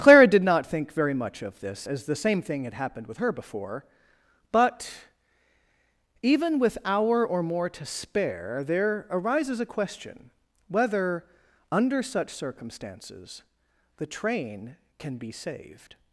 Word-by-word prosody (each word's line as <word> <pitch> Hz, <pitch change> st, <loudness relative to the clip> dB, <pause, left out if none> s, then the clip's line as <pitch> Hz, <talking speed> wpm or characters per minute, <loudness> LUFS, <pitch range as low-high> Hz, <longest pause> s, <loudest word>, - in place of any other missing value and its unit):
Clara 285 Hz, -2 st, +14 dB
did 205 Hz, -4 st, +6 dB
not 170 Hz, -6 st, +3 dB
think 155 Hz, -2 st, -5 dB
very 150 Hz, -3 st, +1 dB
much 120 Hz, -6 st, -5 dB
of 100 Hz, 0 st, -10 dB
this, 100 Hz, 0 st, -9 dB
as 140 Hz, -1 st, -6 dB
the 150 Hz, 0 st, -2 dB
same 200 Hz, +5 st, +1 dB
thing 150 Hz, -5 st, -5 dB
had 120 Hz, -3 st, -9 dB
happened 115 Hz, -1 st, -7 dB
with 110 Hz, +1 st, -14 dB
her 240 Hz, -2 st, 0 dB
before; -, -, -10 dB, 0.6 s
but, 240 Hz, +2 st, +3 dB, 1.3 s
even 305 Hz, +5 st, +3 dB
with 235 Hz, -5 st, +2 dB
hour 220 Hz, +4 st, +3 dB
or 180 Hz, 0 st, -1 dB
more 175 Hz, +1 st, -2 dB
to 155 Hz, -, -14 dB
spare, 140 Hz, -1 st, -4 dB
there 200 Hz, +7 st, -1 dB
arises 240 Hz, -, -1 dB
a 240 Hz, -, -1 dB
question 205 Hz, -, -7 dB, 0.4 s
whether 190 Hz, -5 st, 0 dB, 0.4 s
under 255 Hz, -, +2 dB
such 255 Hz, +1 st, -3 dB
circumstances 125 Hz, -5 st, -12 dB, 0.5 s
the 155 Hz, -, -7 dB
train 135 Hz, -, -5 dB, 0.2 s
can 140 Hz, -5 st, -9 dB
be 115 Hz, -1 st, -11 dB
saved. -, -, -13 dB
180 Hz, 140 wpm, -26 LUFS, 140-225 Hz, 1.3 s, Clara